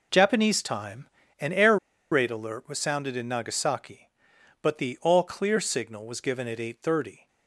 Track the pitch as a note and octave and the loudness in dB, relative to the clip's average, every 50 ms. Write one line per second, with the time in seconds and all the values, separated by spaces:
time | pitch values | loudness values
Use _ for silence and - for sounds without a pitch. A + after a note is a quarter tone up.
0 | _ _ - F#3 F#3+ G3 - A3 G#3+ G#3+ G3+ - - - B2+ G#2 G#2 G#2 G2 B2 | _ _ 6 6 6 6 4 2 2 2 2 0 -2 -4 -6 -6 -6 -10 -12 -14
1 | D3 _ _ _ _ _ _ _ D3 C#3+ F3+ F#3+ G#3 A3+ A3 F#3+ _ _ _ _ | -18 _ _ _ _ _ _ _ -6 -4 2 4 6 6 6 4 _ _ _ _
2 | _ _ D#3+ C#3 B2 A2+ A#2 A2 A2 A2 A2 A#2+ _ - D3 - - D#3+ D3 C#3+ | _ _ 2 2 2 2 -2 -6 -8 -8 -10 -10 _ -10 -8 -4 -4 -2 -2 -2
3 | C#3+ C#3 B2 B2 A#2+ A#2+ B2 A#2+ A2 A2 - - - D#3 C3 A#2 - - G2+ _ | -4 -4 -6 -6 -6 -4 -4 -4 -4 -4 -6 -2 -2 -2 -2 -2 -8 -16 -20 _
4 | _ _ _ _ _ _ _ _ _ _ _ _ - D#3 D3+ - F3+ - - - | _ _ _ _ _ _ _ _ _ _ _ _ -2 -2 -2 0 -6 -6 -6 -2
5 | - E3 F3 F3+ F3 F3+ - - G3 G3+ G#3+ G3+ - - - C3+ A2+ - A2 G#2 | 2 4 6 6 4 2 -6 -4 -2 0 0 0 -2 -2 -2 -4 -4 -6 -10 -14
6 | G#2+ A#2 B2 - - C#3 C3 B2 B2+ A#2 A2+ A2 A#2 A2+ A#2 _ - E3 E3 D#3 | -12 -10 -12 -6 -4 -4 -4 -4 -6 -6 -6 -6 -8 -10 -10 _ -2 -2 -2 -2
7 | B2+ G2+ F#2+ _ _ _ _ _ _ | -2 -6 -14 _ _ _ _ _ _